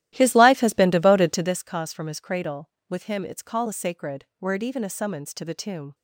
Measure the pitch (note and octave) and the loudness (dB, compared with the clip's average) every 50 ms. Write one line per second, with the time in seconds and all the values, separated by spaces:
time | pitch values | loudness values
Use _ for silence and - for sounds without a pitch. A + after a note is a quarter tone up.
0 | _ _ _ - C4 A#3+ - A#3 A#3 B3+ C4+ - B3 A3 - - F#3+ F3+ E3+ F3 | _ _ _ 4 4 6 8 8 8 8 8 4 2 0 4 4 4 4 4 4
1 | E3 G3 G3+ G3 F3+ D#3+ - - E3 F#3 F3+ - - - - E3+ D#3+ D#3 - - | 6 6 6 6 4 2 0 -2 -2 -4 -4 -6 -8 -10 -8 -8 -8 -8 -10 -10
2 | D#3+ D#3 D3+ - _ - F#3+ F3+ E3 D#3+ C#3+ C#3+ C#3+ _ _ _ _ _ F3+ F3+ | -10 -10 -10 -12 _ -8 -8 -6 -6 -8 -10 -10 -14 _ _ _ _ _ -10 -10
3 | - - G#3 G3+ F#3 - - - - - - A3+ A#3+ A3+ G3+ - - F3+ F3 _ | -8 -8 -8 -6 -6 -8 -12 -14 -14 -8 -6 -4 -4 -4 -6 -6 -6 -6 -6 _
4 | - D3+ C#3 C#3+ _ _ _ _ F#3+ F#3 G3 G3 A3+ B3 B3+ C4+ G#3+ F#3 - - | -10 -10 -10 -10 _ _ _ _ -6 -4 -4 -4 -4 -6 -4 -6 -6 -6 -6 -6
5 | G#3+ G3+ F#3 C#3+ C#3+ - - - E3 D#3+ D#3+ - - G#3 F#3+ D#3+ C#3+ C#3+ C#3+ _ | -6 -6 -6 -8 -10 -12 -12 -12 -10 -10 -10 -10 -8 -10 -10 -10 -12 -14 -16 _